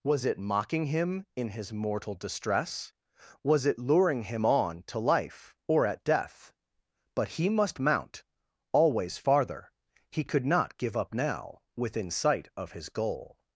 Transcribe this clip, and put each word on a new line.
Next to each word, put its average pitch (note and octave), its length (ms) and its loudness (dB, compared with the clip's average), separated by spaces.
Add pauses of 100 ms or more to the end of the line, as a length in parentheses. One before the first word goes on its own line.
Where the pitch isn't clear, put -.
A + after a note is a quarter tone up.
Was C3+ 220 2
it B2 140 2
mocking G#2 480 0
him F3 480 -2
in A#2+ 140 -4
his G#2 220 -8
mortal G#2+ 440 -4
distress? G#2 760 -4 (520)
Was C#3 240 2
it C3+ 100 2
luring C#3 460 2
him A2 240 0
on F#2+ 400 2
to - 100 -8
life A#2 580 -2 (120)
or D#3 180 4
at G#2 180 -4
death? - 500 -2 (600)
But A2+ 140 0 (100)
he E3+ 120 0
must G#3 300 0
mount, C3 440 0 (480)
always B2 480 2
farther; B2+ 520 0 (380)
he D#3 140 -4
could C3 220 0
not D3+ 320 2
give A2+ 200 -4
up G#2 160 -2
now A2+ 480 -4 (140)
within A2 340 -4
sight G#2 380 0 (100)
of F#2 140 -8
his E2+ 180 -12
goal! G#2 480 -6 (180)